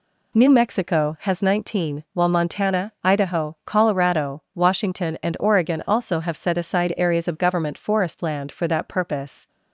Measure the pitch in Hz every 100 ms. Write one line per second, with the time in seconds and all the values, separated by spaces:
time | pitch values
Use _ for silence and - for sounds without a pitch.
0 | _ _ _ 214 269 254 233 - 170 160
1 | 151 151 - 185 190 208 - 202 160 143
2 | - 180 175 175 175 - 196 185 202 _
3 | 190 196 185 175 151 - - 208 220 185
4 | 180 175 143 147 _ 170 180 190 190 -
5 | 170 160 170 165 208 208 165 160 - 226
6 | - 165 165 160 185 170 170 180 175 -
7 | 175 170 170 156 180 180 151 156 - 214
8 | 175 - 165 147 143 - 170 156 - 190
9 | 175 143 139 - - _ _